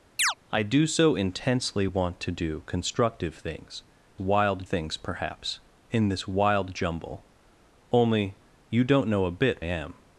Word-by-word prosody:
I 105 - +2
do 140 +9 +4
so 160 -2 +5
intensely 100 +2 0
want 90 -1 -2
to - - -3
do 85 -3 -5
constructive 95 - -1
things, - - -10 0.4
wild 100 -1 +2
things 85 -4 -3
perhaps, - - -6 0.3
in 110 -3 +3
this 95 +2 -3
wild 100 -1 +2
jumble.... 85 -2 -5 0.7
Only 110 -4 +3 0.3
you 120 +3 +4
don't 135 -2 +4
know 100 -3 +2
a - - -2
bit 90 - +1
am. 80 -3 -5
100 Hz, 135 wpm, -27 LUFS, 90-115 Hz, 0.7 s, so